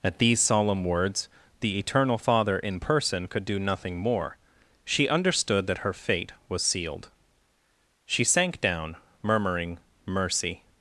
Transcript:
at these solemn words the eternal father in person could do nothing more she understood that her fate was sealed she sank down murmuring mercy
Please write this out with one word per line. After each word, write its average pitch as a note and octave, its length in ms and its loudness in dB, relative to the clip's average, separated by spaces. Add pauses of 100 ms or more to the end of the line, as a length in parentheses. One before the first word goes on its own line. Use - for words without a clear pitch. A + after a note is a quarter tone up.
at F#2 160 -2
these A#2 200 6
solemn G#2 440 2
words F2+ 460 0 (300)
the G2 180 -2
eternal B2+ 400 2
father G#2+ 400 2
in F#2+ 220 -6
person F#2+ 500 -2
could G2+ 180 -6
do G2+ 140 -2
nothing F#2+ 380 -4
more F#2+ 400 -2 (480)
she - 240 0
understood D3+ 580 0
that F#2+ 120 -2
her G2 140 -2
fate F2 380 -2 (160)
was F2+ 160 -4
sealed E2 480 -4 (960)
she - 180 0
sank F3 380 2
down D#2+ 360 -2 (260)
murmuring F2+ 560 0 (260)
mercy F#2 580 -2 (180)